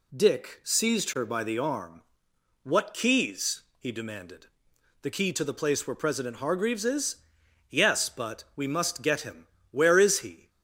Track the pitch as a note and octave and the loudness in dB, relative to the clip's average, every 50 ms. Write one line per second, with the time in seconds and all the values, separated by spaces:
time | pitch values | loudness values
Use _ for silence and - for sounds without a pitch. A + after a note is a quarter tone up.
0 | _ _ C#3 B2+ G#3 G3+ C#3+ A#2+ - - - - _ - - - A3 A3+ A#3 G#3 | _ _ 0 4 4 4 4 4 -6 -14 -20 -16 _ -2 0 2 2 2 2 0
1 | - - - C3+ A#2+ G#2 A#2 A2+ A2 G#2+ A2 A#2 C3+ D#3 C#3 G#2 F2+ E2 E2 D#2+ | 0 -2 -4 -4 -4 -2 -4 -4 -2 -2 -2 -2 -2 -2 -4 -4 -8 -12 -16 -20
2 | _ _ _ _ _ _ _ _ _ _ _ _ _ C3 D3+ G3+ A3 - - - | _ _ _ _ _ _ _ _ _ _ _ _ _ 2 2 2 2 0 -8 0
3 | - A#3+ C4 B3+ E3+ G#2+ F#2+ F#2 - - - - _ _ _ _ - B2+ A2 A2 | 2 4 4 4 2 0 -4 -6 -4 -4 -6 -6 _ _ _ _ -8 -8 -6 -6
4 | A2+ A2 G#2+ G2+ F#2 - F2+ - - _ _ _ _ _ _ _ _ _ _ _ | -8 -8 -10 -12 -12 -14 -18 -20 -20 _ _ _ _ _ _ _ _ _ _ _
5 | - D3 - - G3 F#3 D3 - D#3+ C#3 B2 - D#3+ D3 C#3+ C3+ - - B2 - | -8 -8 -2 0 -2 0 0 -2 -4 -4 -4 -2 0 0 0 0 -2 -6 -6 -2
6 | - D#3 C3+ C3 B2+ B2 A#2 A2+ C3 D3+ F3+ F3+ G3+ A#3 A#3+ G#3 G3+ A#3+ C#4 D4 | -2 -2 -2 -2 -4 -6 -6 -4 -2 -2 0 0 0 -2 -2 -2 -2 -2 -2 0
7 | C4+ - - _ _ _ _ _ _ _ _ _ _ _ - C#3+ G3 G#3+ C3+ - | -4 -4 -6 _ _ _ _ _ _ _ _ _ _ _ 0 2 4 4 4 2
8 | - - - - A#2 A2 A2+ - - _ _ - C#3+ C3+ C#3+ E3+ E3+ - - - | -2 -4 -4 -6 -6 -6 -6 -10 -16 _ _ -4 -4 -2 0 0 -2 -2 -4 -2
9 | A#2+ D3+ D3 - - A#2 - - - _ _ _ _ _ - C3 D#3 E3+ F3 F#3 | 0 0 0 0 -4 -12 -14 -16 -20 _ _ _ _ _ 0 4 6 6 8 8
10 | G3+ G3+ G3 - - G2 E2 - _ _ _ _ | 6 6 4 0 -4 -8 -14 -14 _ _ _ _